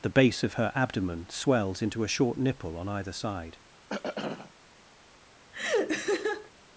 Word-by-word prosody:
The -, -, 0 dB
base 130 Hz, -4 st, +7 dB
of -, -, 0 dB
her 115 Hz, -3 st, +2 dB
abdomen 95 Hz, -10 st, -1 dB
swells 110 Hz, -8 st, +2 dB
into 110 Hz, +1 st, 0 dB
a -, -, 0 dB
short 125 Hz, +3 st, +2 dB
nipple 130 Hz, -11 st, -1 dB
on 85 Hz, +4 st, -6 dB
either 100 Hz, -2 st, -5 dB
side. 85 Hz, -4 st, -6 dB
105 Hz, 115 wpm, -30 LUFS, 95-125 Hz, -, base